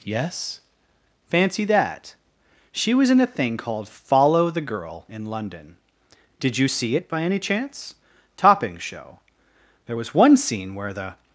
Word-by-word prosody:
"Yes? - - -5 0.7
Fancy 190 +4 +1
that! 210 -1 0 0.6
She 230 +3 0
was 265 -1 +4
in 255 0 +6
a 250 - +3
thing 135 - -3
called 110 -2 -7
'Follow 145 +9 +3
the 170 0 -4
Girl' 100 - -9
in 110 +1 -12
London. 90 -8 -10 0.6
Did 130 -2 -2
you 135 +1 +3
see 125 -2 -1
it 175 - -2
by 160 -1 -3
any 195 +3 -1
chance? 215 +9 -5 0.4
Topping 195 - +4
show! - - -12 0.7
There 115 -1 -6
was 115 +2 -8
one 255 - +9
scene 95 - -3
where 100 0 -8
the..." 95 -2 -10
135 Hz, 155 wpm, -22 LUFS, -, 0.7 s, one